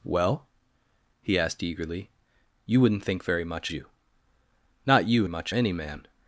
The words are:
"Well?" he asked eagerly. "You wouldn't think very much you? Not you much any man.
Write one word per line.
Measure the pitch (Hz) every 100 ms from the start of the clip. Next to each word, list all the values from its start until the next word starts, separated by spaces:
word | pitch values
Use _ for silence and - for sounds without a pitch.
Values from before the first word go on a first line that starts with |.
"Well?" | - 87 90 147 _ _ _ _ _ _ _ _
he | - 90
asked | 82 -
eagerly. | 85 80 82 87 - _ _ _ _ _
"You | - 120
wouldn't | 120 104
think | - 92
very | - 85
much | 82 82 -
you? | 76 - _ _ _ _ _ _ _ _ _
Not | - 135 92
you | 117 95
much | 82 -
any | 113 113
man. | 87 76 76 - _